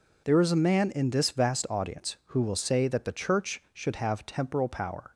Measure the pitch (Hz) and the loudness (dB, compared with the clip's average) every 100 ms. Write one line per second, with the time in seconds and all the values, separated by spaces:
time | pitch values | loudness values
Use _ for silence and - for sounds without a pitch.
0 | _ _ - 156 175 170 165 190 202 147 | _ _ 4 4 6 4 4 4 2 0
1 | 131 131 - - 123 131 - 104 95 - | 0 2 0 2 2 0 -4 -4 -4 -8
2 | - - _ 131 113 95 - 127 131 123 | -12 -14 _ -2 0 -2 0 0 2 -2
3 | - - - 190 - - _ - - - | -4 -6 0 0 0 -12 _ -8 -6 -2
4 | 113 107 - - 131 143 127 - 90 - | -2 -4 -6 -6 -4 -2 -2 -4 -6 -8
5 | - | -14